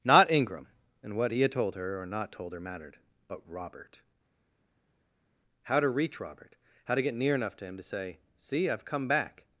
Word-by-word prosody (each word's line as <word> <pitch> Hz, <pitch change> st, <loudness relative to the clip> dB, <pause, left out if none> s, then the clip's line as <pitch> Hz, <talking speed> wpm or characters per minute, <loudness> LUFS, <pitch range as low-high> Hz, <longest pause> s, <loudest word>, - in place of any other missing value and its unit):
Not 190 Hz, -3 st, +10 dB
Ingram 140 Hz, -7 st, +2 dB, 0.4 s
and 105 Hz, 0 st, -9 dB
what 120 Hz, +1 st, +1 dB
he 120 Hz, +3 st, 0 dB
had 135 Hz, -1 st, +5 dB
told 125 Hz, -8 st, -1 dB
her 95 Hz, 0 st, -5 dB
or -, -, -8 dB
not 105 Hz, +2 st, -5 dB
told 90 Hz, 0 st, -11 dB
her 90 Hz, -, -9 dB
mattered, 90 Hz, -5 st, -11 dB, 0.3 s
but -, -, -12 dB
Robert. 90 Hz, +1 st, -13 dB, 1.6 s
How 140 Hz, +4 st, +3 dB
to 145 Hz, -, +3 dB
reach 145 Hz, +5 st, -1 dB
Robert, -, -, -13 dB, 0.3 s
how 125 Hz, -, 0 dB
to 135 Hz, -, +3 dB
get 145 Hz, -1 st, -1 dB
near 135 Hz, +4 st, +2 dB
enough 115 Hz, -7 st, -2 dB
to 100 Hz, -, -11 dB
him 95 Hz, +1 st, -11 dB
to -, -, -12 dB
say, 90 Hz, -2 st, -8 dB, 0.2 s
"See -, -, -1 dB
I've -, -, -3 dB
come 140 Hz, -3 st, -3 dB
back. 145 Hz, +3 st, 0 dB
110 Hz, 200 wpm, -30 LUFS, 95-135 Hz, 1.6 s, Not